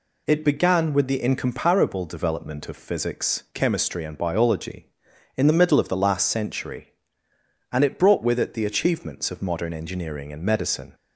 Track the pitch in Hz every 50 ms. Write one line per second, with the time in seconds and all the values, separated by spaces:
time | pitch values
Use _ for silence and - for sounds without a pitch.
0 | _ _ _ _ _ - 151 151 - 151 139 - - 180 185 170 160 156 143 143
1 | 139 127 135 131 123 123 131 - - 127 120 - - 170 180 202 156 107 - 95
2 | 90 82 - 80 90 82 80 78 73 73 76 73 - - 78 - - - 87 78
3 | - 87 - _ - - - - - _ _ - 143 123 104 92 - - - 87
4 | 80 78 78 - 85 82 85 104 120 120 104 85 - - - - - _ _ _
5 | _ _ _ _ _ _ _ - 135 147 165 165 180 170 160 123 95 - - 95
6 | 95 101 95 90 - - - 113 107 90 - - - 76 67 69 - _ _ _
7 | _ _ _ _ _ _ _ _ _ _ _ _ _ _ - 127 143 135 135 -
8 | 180 202 202 - 113 120 120 120 113 - - 113 107 104 104 - - 180 170 -
9 | - - 67 - - - 92 - 98 92 85 80 87 82 85 78 82 85 92 90
10 | 87 80 76 73 71 73 73 76 85 104 110 107 87 - - - 67 67 _ _
11 | _ _ _